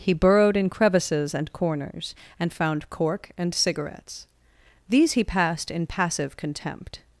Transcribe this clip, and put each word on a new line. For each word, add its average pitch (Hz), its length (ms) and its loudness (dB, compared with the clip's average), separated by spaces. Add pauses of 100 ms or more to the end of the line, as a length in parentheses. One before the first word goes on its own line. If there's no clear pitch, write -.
He 185 120 0
burrowed 202 440 6
in 190 100 2
crevices 175 680 0
and 151 180 -4
corners, 156 600 -6 (240)
and 170 120 -2
found 156 380 -2
cork 165 480 -4
and 175 160 -2
cigarettes. - 720 -4 (640)
These 294 220 6
he 233 120 2
passed 170 460 0
in 170 160 -2
passive 165 500 -2
contempt. - 680 -8 (200)